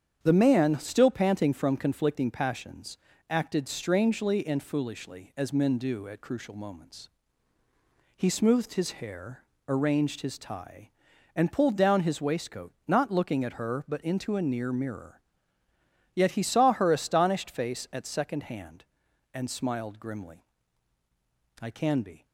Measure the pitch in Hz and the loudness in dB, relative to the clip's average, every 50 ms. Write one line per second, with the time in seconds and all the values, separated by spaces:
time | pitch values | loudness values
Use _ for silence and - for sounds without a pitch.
0 | _ _ _ _ _ 165 165 185 226 269 269 190 151 151 156 139 - - - - | _ _ _ _ _ 4 6 8 8 6 6 6 6 4 2 0 -4 -2 4 6
1 | 254 262 - - 190 190 190 - 165 147 135 - - 139 135 - - 143 131 - | 6 6 6 2 2 2 2 2 2 0 2 0 0 0 0 0 0 -2 -2 0
2 | 156 147 - - 131 120 - - 143 131 120 - - - 90 - - - - _ | -2 -2 0 0 -2 -2 -2 -2 -2 -2 -2 -6 -12 -14 -16 -16 -16 -18 -18 _
3 | _ _ _ _ _ - 156 165 151 - - 156 135 - - - - 180 180 196 | _ _ _ _ _ -4 -2 -2 -2 0 -2 -4 -4 -4 -10 -6 0 2 2 4
4 | 220 226 208 - 214 202 202 208 151 - 147 139 - - - 147 131 117 107 - | 4 2 0 0 -2 0 0 0 0 -2 -4 -4 -4 -4 -4 -4 -4 -4 -8 -12
5 | - - 92 92 92 - _ 139 139 120 139 139 143 139 131 117 123 131 123 104 | -14 -14 -16 -16 -16 -14 _ -6 -4 0 2 2 2 2 2 0 -2 -4 -4 -4
6 | 98 98 107 - - - 131 113 - - 101 104 104 104 95 82 80 _ - - | -6 -10 -12 -14 -10 -8 -8 -8 -8 -12 -12 -12 -12 -12 -12 -14 -18 _ -20 -20
7 | - _ _ _ _ _ _ _ _ _ _ _ _ _ _ _ _ _ _ _ | -20 _ _ _ _ _ _ _ _ _ _ _ _ _ _ _ _ _ _ _
8 | _ _ _ _ - 180 - - 214 220 240 247 220 - - 196 180 - - - | _ _ _ _ 0 0 2 4 4 4 4 4 2 -2 -4 -4 -4 -4 -6 -10
9 | 123 107 95 87 90 110 127 - _ _ _ _ _ - 135 135 143 151 147 147 | -10 -10 -10 -12 -12 -14 -16 -18 _ _ _ _ _ -2 0 2 2 2 4 2
10 | 147 143 - - - 135 - - - - 107 92 85 - - - 107 _ _ _ | 2 0 -2 -6 -8 -8 -8 -10 -12 -12 -12 -12 -12 -16 -20 -20 -20 _ _ _
11 | _ _ _ _ _ _ _ 156 165 170 - - 294 277 208 190 190 196 202 196 | _ _ _ _ _ _ _ 0 0 2 4 2 2 2 4 4 4 4 4 4
12 | 165 165 147 - 143 143 160 156 - - - 98 87 87 _ _ _ - 180 233 | 2 0 -2 -2 -2 -2 -2 -2 -6 -10 -12 -14 -14 -14 _ _ _ 2 2 2
13 | 285 226 196 180 175 - 151 135 127 120 - - 117 113 120 139 - - 147 147 | 2 2 0 -2 0 0 0 -2 -2 -2 -6 -6 -6 -4 -4 -6 -4 -6 -8 -6
14 | - 160 180 190 - - 208 202 175 139 123 120 123 127 127 123 135 135 107 85 | -2 -2 -2 -2 -2 -2 -2 0 0 0 -2 -2 -2 -2 -2 -2 -4 -4 -6 -10
15 | 82 80 - _ _ _ _ _ _ _ _ _ _ _ _ _ _ _ _ _ | -14 -18 -20 _ _ _ _ _ _ _ _ _ _ _ _ _ _ _ _ _
16 | _ _ _ 185 185 180 - 208 185 - - 226 254 262 226 - 202 170 156 139 | _ _ _ 2 2 2 2 -2 -4 2 4 6 6 6 6 4 4 4 4 2
17 | - - - 160 175 185 196 180 - - - - 123 120 127 - - _ - 131 | 0 0 2 4 4 4 2 -2 -4 -8 -6 -6 -4 -4 -4 -8 -10 _ -10 -10
18 | - - - 156 143 - 165 147 - - 120 104 90 80 80 90 - _ _ _ | -10 -6 -6 -6 -4 -4 -6 -8 -8 -8 -12 -12 -12 -16 -18 -20 -20 _ _ _
19 | _ _ _ _ _ _ - 131 127 120 - - 131 127 120 117 113 107 104 110 | _ _ _ _ _ _ -8 -8 -6 -6 -6 -4 -4 -4 -4 -4 -6 -10 -12 -12
20 | 110 113 107 107 92 82 82 85 _ _ _ _ _ _ _ _ _ _ _ _ | -10 -10 -8 -8 -10 -14 -18 -20 _ _ _ _ _ _ _ _ _ _ _ _
21 | _ _ _ _ _ _ _ _ _ _ _ - 117 113 - - 165 156 147 131 | _ _ _ _ _ _ _ _ _ _ _ -12 -12 -12 -8 -4 -2 0 0 0
22 | 104 92 80 - _ _ | -2 -4 -14 -20 _ _